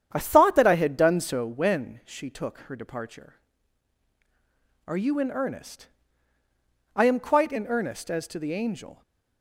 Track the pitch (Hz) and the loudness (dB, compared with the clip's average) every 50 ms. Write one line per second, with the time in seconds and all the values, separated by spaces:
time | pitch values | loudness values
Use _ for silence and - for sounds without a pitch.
0 | _ _ - 151 - - - 302 339 392 370 294 240 208 180 165 165 147 139 127 | _ _ -8 -8 -6 6 8 8 8 8 6 6 6 6 4 4 2 -2 2 4
1 | 160 165 175 175 - - - 127 117 113 117 131 160 202 196 147 117 - 110 120 | 4 4 4 2 -2 -2 -4 -4 -4 -6 -4 -2 -2 0 0 -2 -6 -10 -16 -20
2 | _ - - - 147 131 _ - - 117 _ - - - 139 117 - - - 123 | _ -18 -16 -14 -14 -14 _ -10 -10 -10 _ -14 -16 -16 -14 -14 -12 -12 -10 -10
3 | 113 113 - - - - _ _ _ _ _ _ _ _ _ _ _ _ _ _ | -10 -10 -14 -20 -20 -20 _ _ _ _ _ _ _ _ _ _ _ _ _ _
4 | _ _ _ _ _ _ _ _ _ _ _ _ _ _ _ _ _ - 160 185 | _ _ _ _ _ _ _ _ _ _ _ _ _ _ _ _ _ -8 -6 -4
5 | 208 277 294 285 269 254 - 254 269 196 120 - - - - _ - _ _ _ | -2 -2 -2 -2 -2 -2 -2 -4 -4 -4 -6 -10 -14 -18 -20 _ -20 _ _ _
6 | _ _ _ _ _ _ _ _ _ _ _ _ _ _ _ _ _ _ _ 196 | _ _ _ _ _ _ _ _ _ _ _ _ _ _ _ _ _ _ _ 2
7 | 226 247 254 247 - - 302 294 311 302 269 226 214 254 233 240 202 131 113 - | 4 4 4 0 0 2 2 2 2 2 -4 -8 -4 -4 -4 -2 -2 -4 -8 -10
8 | - - 170 165 156 - - 165 151 147 160 196 226 240 190 - - - - _ | -8 -6 -6 -6 -6 -8 -10 -8 -6 -6 -4 -4 -4 -4 -6 -8 -12 -18 -20 _
9 | _ _ _ _ _ _ _ _ | _ _ _ _ _ _ _ _